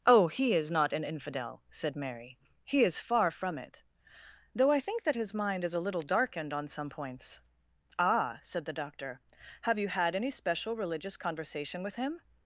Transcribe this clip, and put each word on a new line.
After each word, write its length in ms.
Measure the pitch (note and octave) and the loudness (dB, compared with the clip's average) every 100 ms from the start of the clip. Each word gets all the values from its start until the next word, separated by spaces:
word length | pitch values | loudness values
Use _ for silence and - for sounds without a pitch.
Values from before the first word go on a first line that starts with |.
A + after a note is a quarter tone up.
| - | 10
'Oh, 200 | A#3+ E3+ | 8 8
he 260 | - C4 | 4 2
is 160 | F3 D3+ | 4 2
not 220 | E3 D3 | 2 2
an 100 | D#3 | 2
infidel,' 580 | D#3 D#3 D3 C3+ A#2 A#2+ _ | -4 -6 -6 -6 -6 -10 _
said 260 | - D#3 | -2 -2
Mary: 440 | C#3 C#3 A#2+ B2 - _ _ | -2 -6 -6 -12 -20 _ _
'he 180 | - C#4 | -2 4
is 160 | G#3 - | 4 2
far 300 | - A#3 F3+ | 2 2 2
from 300 | - F#3 D3+ | 0 -6 -4
it; 240 | - - _ _ _ - - - _ | -10 -18 _ _ _ -20 -20 -20 _
though 160 | - C4+ | 2 4
I 80 | D4 | 4
think 240 | D#4+ A4+ | 0 -2
that 100 | E4 | -2
his 180 | A#3+ G#3+ | -2 -2
mind 320 | G#3+ G3+ F#3+ | -2 -2 -2
is 120 | F3 | -2
a 40 | E3+ | -2
little 220 | F#3 F3+ | -2 -4
darkened 520 | C#3+ G3 B3 E3+ D3+ | 0 0 0 -4 -4
on 140 | D3 D3 | -4 -4
some 220 | - D3 | -6 -6
points.' 500 | D3 C#3 B2+ - - _ _ _ _ _ - | -8 -10 -8 -10 -10 _ _ _ _ _ 0
'Ah!' 400 | F3+ A3+ C3 A2 | 2 4 0 -4
said 240 | - F3+ | -6 -6
the 80 | D#3+ | -4
Doctor, 480 | D3+ D3 - C3+ B2 _ - - - | -6 -8 -8 -10 -10 _ -20 -20 -6
'have 160 | - G#3+ | -2 0
you 120 | G3+ | 0
had 260 | F#3 E3+ | 2 2
any 160 | F#3 B3+ | 0 -4
special 440 | - F3+ E3+ A3 | -4 -2 -2 -2
religious 420 | A3+ F3+ D#3+ G3 - | -4 -4 -4 -6 -6
conversation 680 | F3 D#3+ D3+ D3+ D3 F3+ | -4 -4 -6 -6 -6 -6
with 140 | G3 A3+ | -6 -4
him? 220 | C4 E4+ _ _ | -6 -6 _ _